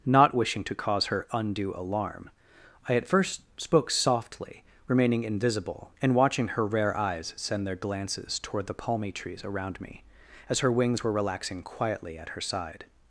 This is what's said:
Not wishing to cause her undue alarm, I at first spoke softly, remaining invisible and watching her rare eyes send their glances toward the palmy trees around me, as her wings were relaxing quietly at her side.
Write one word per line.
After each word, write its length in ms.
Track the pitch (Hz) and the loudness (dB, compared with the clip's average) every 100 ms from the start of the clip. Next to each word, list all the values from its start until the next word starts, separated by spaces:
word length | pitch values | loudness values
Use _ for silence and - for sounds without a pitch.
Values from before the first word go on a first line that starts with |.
Not 280 | 127 135 143 | 6 8 8
wishing 300 | 123 110 107 | 6 0 -2
to 100 | 98 | -4
cause 320 | 104 - 101 - | -4 -2 0 0
her 200 | 101 - | -2 -2
undue 420 | 117 107 98 98 | -2 -2 -2 -4
alarm, 540 | 90 92 104 98 - - _ _ - - _ - | -4 -2 -2 -2 -8 -18 _ _ -20 -20 _ 0
I 60 | |
at 120 | 120 117 | 0 4
first 340 | 190 185 - _ - | 2 2 -4 _ -14
spoke 340 | - 165 - | 4 4 4
softly, 720 | - - 120 - - - - - - - | 2 4 2 -2 -12 -14 -14 -20 -20 2
remaining 360 | 127 123 117 | 4 4 2
invisible 680 | 113 104 120 107 85 - - - | -2 0 0 0 -4 -10 -14 -2
and 140 | 135 | 2
watching 340 | 123 135 - 117 | 6 4 4 -2
her 160 | - | 0
rare 320 | 107 110 104 92 | 0 2 0 0
eyes 360 | 101 85 80 - | -2 -4 -8 -10
send 280 | - 104 | -4 -4
their 100 | 98 | -2
glances 640 | 92 101 98 98 - - - | -4 -4 -4 -4 -6 -6 -8
toward 280 | - 107 98 | -4 -6 -4
the 60 | |
palmy 380 | 95 - 117 101 | -6 -2 -2 -2
trees 320 | - 90 90 | -6 -10 -10
around 340 | 101 98 95 90 | -6 -4 -6 -8
me, 240 | - - - - - - - | -12 -16 -20 -20 -20 -20 -4
as 100 | 127 | 0
her 120 | 131 | 2
wings 320 | 120 120 117 | 4 2 2
were 80 | 117 | 0
relaxing 520 | 104 101 92 - 92 | 0 0 -2 -8 -10
quietly 540 | - - 113 101 87 80 | -12 -4 -4 -4 -8 -12
at 120 | 80 | -12
her 120 | - | -8
side. 440 | - 98 82 - - _ _ | -6 -6 -6 -12 -20 _ _